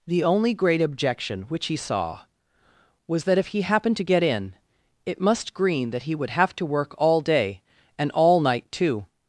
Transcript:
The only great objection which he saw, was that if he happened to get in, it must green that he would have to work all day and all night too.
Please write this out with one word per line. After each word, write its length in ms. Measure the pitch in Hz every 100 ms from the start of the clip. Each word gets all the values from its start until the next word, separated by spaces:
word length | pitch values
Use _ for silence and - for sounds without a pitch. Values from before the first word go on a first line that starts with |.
| -
The 160 | 175
only 320 | 170 196 233
great 260 | 226 185 165
objection 600 | 160 139 135 120 - 98
which 240 | 104 160 -
he 80 |
saw, 460 | 156 - 104 82 - _ _ _ _ _ _ _ _ -
was 180 | 165
that 120 | 190 185
if 100 | 185
he 140 | 208
happened 360 | 185 214 226 220
to 60 |
get 220 | 180 180
in, 320 | 165 110 95 - _ _ _ _
it 160 | - -
must 340 | 190 226 -
green 360 | - 190 151 120
that 140 | 123
he 120 | 135 156
would 140 | 127
have 260 | 123 185 -
to 100 | 170
work 300 | 143 143 -
all 220 | 160 165
day 420 | 151 151 101 98 _ _ _ -
and 120 | 147
all 280 | 156 165 175
night 320 | 143 120 _
too. 340 | - 170 110 98 _